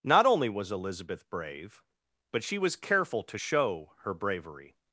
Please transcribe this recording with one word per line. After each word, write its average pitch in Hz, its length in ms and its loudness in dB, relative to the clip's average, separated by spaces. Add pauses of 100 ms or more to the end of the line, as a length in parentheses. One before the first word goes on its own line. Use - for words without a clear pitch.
Not 180 220 8
only 170 240 6
was 101 220 -4
Elizabeth 92 580 -6
brave, 80 540 -10 (480)
but 117 120 -2
she - 140 -4
was 190 180 0
careful 180 480 0
to - 140 -12
show 104 580 -2 (100)
her 101 100 -4
bravery. 82 640 -6 (180)